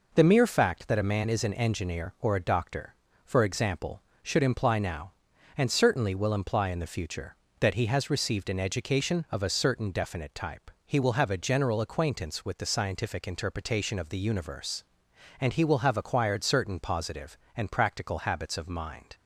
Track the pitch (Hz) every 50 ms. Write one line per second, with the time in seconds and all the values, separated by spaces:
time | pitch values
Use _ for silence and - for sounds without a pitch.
0 | _ _ - 170 156 165 202 233 240 214 - - 120 92 82 _ - - 120 107
1 | 98 101 104 107 107 113 113 107 - 104 98 - 120 113 107 - 101 90 85 85
2 | 82 92 - _ - 113 101 95 87 - 98 87 - - - 78 - - _ _
3 | _ _ _ _ _ - - 131 110 98 87 - 117 101 87 - - 78 - -
4 | _ _ _ _ _ - - 165 139 131 120 - - 123 113 107 101 92 82 -
5 | - - _ _ _ _ _ _ _ - - - 135 117 - - 233 240 - 135
6 | 113 98 92 95 104 107 107 101 95 - - 110 98 92 90 87 85 - - -
7 | 85 - - - - - - _ _ _ _ _ - 110 90 107 123 104 131 139
8 | - - 151 - - - 117 98 - - 95 95 92 95 - - - - 135 139
9 | 139 - 175 175 160 _ - 101 101 90 - - - 139 120 - 113 101 87 101
10 | 85 - - 90 78 73 _ - - 80 - - _ - - _ _ _ - 143
11 | 131 127 107 139 139 98 101 87 - - 127 139 143 123 110 107 117 - - -
12 | 160 156 - - 90 76 - - - 104 90 - - - - - 104 98 92 -
13 | 117 - - 90 - - 87 - - 95 - 101 - - 120 107 95 - 110 95
14 | 82 - - 95 95 110 110 95 - - 71 65 - - - - _ _ _ _
15 | _ _ _ - - - - - 135 123 - - 165 151 156 120 123 139 113 107
16 | - - - 123 117 107 101 95 - - - 135 101 95 95 82 - - 92 82
17 | 85 - 78 73 71 73 - _ _ _ _ - 110 - - - 117 104 _ -
18 | 95 - 87 82 - 104 95 80 82 - - - 76 90 87 82 80 80 127 -
19 | - _ - _ _